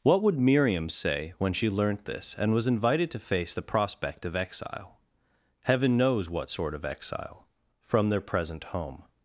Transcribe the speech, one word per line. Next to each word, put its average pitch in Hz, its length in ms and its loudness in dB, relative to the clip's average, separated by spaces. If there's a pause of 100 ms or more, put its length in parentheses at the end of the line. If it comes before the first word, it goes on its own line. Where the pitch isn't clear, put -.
What 185 200 6
would 190 160 2
Miriam 123 500 4
say 78 500 -2
when 95 140 2
she 113 160 0
learnt 104 360 0
this, - 340 -8
and 107 140 2
was 113 160 2
invited 135 420 0
to - 80 -8
face 87 340 -2
the - 120 -6
prospect - 640 -2
of 85 100 -4
exile - 640 -6 (640)
heaven 127 360 4
knows 120 320 2
what 82 220 -4
sort 78 240 -4
of 76 100 -8
exile! - 640 -8 (320)
from 104 300 2
their 101 100 2
present 82 460 -4
home? 78 400 -8 (180)